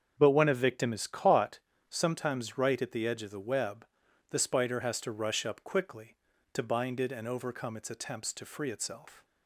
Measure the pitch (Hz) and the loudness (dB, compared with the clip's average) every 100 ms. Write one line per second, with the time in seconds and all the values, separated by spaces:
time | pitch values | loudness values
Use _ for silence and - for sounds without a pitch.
0 | _ - 143 143 151 123 127 - 123 107 | _ 6 8 8 6 6 2 2 -2 -2
1 | - - 196 143 104 - _ _ _ - | -8 2 6 6 4 -6 _ _ _ -2
2 | 170 165 156 131 110 - 131 127 123 120 | -2 0 -2 -2 -6 0 0 2 -2 -2
3 | 113 110 104 101 101 135 107 107 - _ | -2 -4 -8 -10 -4 -2 -2 -8 -20 _
4 | _ _ _ 143 - 135 123 123 120 110 | _ _ _ -4 0 0 0 -2 -2 -4
5 | - 107 107 107 117 - - 190 185 113 | -6 -4 -2 -2 -4 -8 -2 -2 -2 -16
6 | 113 _ _ _ _ - 113 117 127 123 | -20 _ _ _ _ -6 -2 -2 0 -2
7 | 127 123 113 123 127 - 127 110 - 117 | -4 -4 -6 -6 -6 -8 -8 -8 -12 -10
8 | - 113 104 - - - 143 104 - - | -10 -8 -8 -10 -14 -6 -6 -4 -8 -8
9 | - - _ _ | -16 -20 _ _